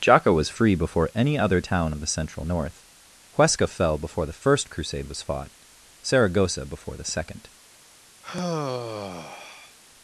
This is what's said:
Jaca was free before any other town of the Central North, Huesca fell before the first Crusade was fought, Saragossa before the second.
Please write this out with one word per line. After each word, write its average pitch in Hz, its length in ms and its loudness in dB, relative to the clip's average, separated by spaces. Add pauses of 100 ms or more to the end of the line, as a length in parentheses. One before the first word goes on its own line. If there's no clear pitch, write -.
Jaca 123 320 6
was 78 160 2
free 110 240 4
before 82 400 0
any 139 240 2
other 92 240 2
town 85 320 0
of 73 80 -6
the 80 80 -6
Central - 380 -6
North, 80 420 -4 (500)
Huesca 147 320 4
fell 80 300 0
before 80 300 -4
the 71 60 -10
first - 360 0
Crusade 71 400 -8
was - 140 -12
fought, 71 280 -8 (520)
Saragossa 95 640 2
before 71 300 -12
the 76 80 -14
second. - 460 -8 (2500)